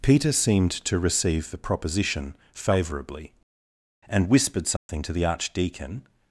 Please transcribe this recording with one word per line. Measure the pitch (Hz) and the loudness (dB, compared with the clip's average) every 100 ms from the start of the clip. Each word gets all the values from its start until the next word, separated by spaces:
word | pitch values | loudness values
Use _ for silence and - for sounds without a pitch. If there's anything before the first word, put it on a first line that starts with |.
Peter | - 139 156 | 6 4 4
seemed | - - 98 92 | 0 2 4 4
to | - - 92 | 0 -2 0
receive | 87 - 95 80 - | 0 0 0 0 -4
the | - | -10
proposition | - 95 80 87 95 - 71 - _ | -4 -4 -2 -2 -2 -4 -8 -14 _
favourably, | - - 95 82 71 65 73 76 _ _ _ _ _ _ _ - | -6 0 0 0 -6 -10 -14 -16 _ _ _ _ _ _ _ -2
and | 101 90 | 0 4
whispered | 131 - 95 80 | 4 4 -2 -4
something | - - 78 | -6 -6 -8
to | 76 | -4
the | 85 | 0
archdeacon.... | 85 82 - - 90 - 69 117 _ _ _ | 0 0 -4 -2 -4 -4 -12 -12 _ _ _